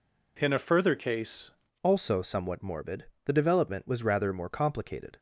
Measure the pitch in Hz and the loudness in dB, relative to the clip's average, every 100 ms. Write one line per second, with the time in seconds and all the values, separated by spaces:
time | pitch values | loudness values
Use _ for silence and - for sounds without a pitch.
0 | _ _ _ - 147 139 - 170 185 139 | _ _ _ -2 2 2 4 4 4 2
1 | 131 113 113 - - _ _ _ 180 190 | 0 -2 -2 -8 -12 _ _ _ 2 2
2 | - 98 92 101 90 87 98 80 71 98 | 2 0 0 -4 -4 -6 -6 -8 -6 -8
3 | - _ - 143 151 180 147 95 - 120 | -10 _ 0 2 4 2 2 -4 -4 -2
4 | 113 101 98 92 87 - 151 131 - 67 | 0 2 0 -2 -6 -2 -2 -2 -8 -10
5 | - - | -10 -16